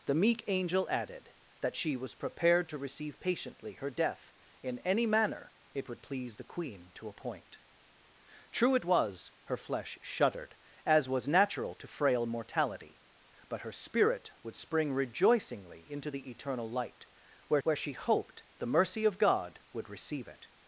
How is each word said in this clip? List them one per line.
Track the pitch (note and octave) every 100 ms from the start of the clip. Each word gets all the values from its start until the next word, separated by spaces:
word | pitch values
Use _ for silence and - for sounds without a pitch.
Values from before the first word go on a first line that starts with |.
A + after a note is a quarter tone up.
The | -
meek | D3 G#3+ A#3 -
angel | F#3 F3+ F#3 F3+
added, | C3 G#2+ D#2+ - - - -
that | C3
she | - D#3+
was | B2+ B2+
prepared | - C3 - E3+ F3 F3
to | C#3+
receive | C3+ - D3+ -
patiently | F#3 F3 B2+ - A2
her | F#2+ C#3
death | B2+ D#3 - - - - -
in | C3 B2
any | F3+ G3+ A#3
manner | A3 G#3 G2+ - - -
it | C#3+ C3
would | A#2+
please | - C3+ B2 G#2+
the |
queen | - - D#3 G2 F2
to | - A2
appoint. | - - F#2 - - - - - _ - - - - -
True | - B3+ C4
it | F3
was | E3+ A2 F#2+ - -
her | - B2
flesh | - B2+ G2 -
shuddered, | - - C#3+ F2 D2+ - - - -
as | D#3 C3
was | C3 A#2+
natural | E3+ G3+ - G#2
to | F2 -
frail | - C#3+ B2 A#2
mortality; | A#2 A2 E3 C3+ F#2+ D#2 - _ _ - - -
but | A2
her | A2+
spirit | - - A#3 F3 G#2 - -
would | A2+ -
spring | - D#3+ D#3
rejoicingly | C3+ C3 A2+ G3 A#3+ - A2 F2+ E2 E2
into | C#3+ D3
the | C#3 C3
eternal | A#2 C#3+ B2+ A2+
light, | B2 A#2 - - - - - -
where | D3
where | D#3+ C#3+
she | D#3
hoped | B2+ - F3+ - - - -
the | A#2+
mercy | D3 F#3 A3
of | G#3+ F3+
God | G3 A#2 F2+ - -
would | A#2 G#2
receive | G2+ - D3 A2
it." | D2+ - -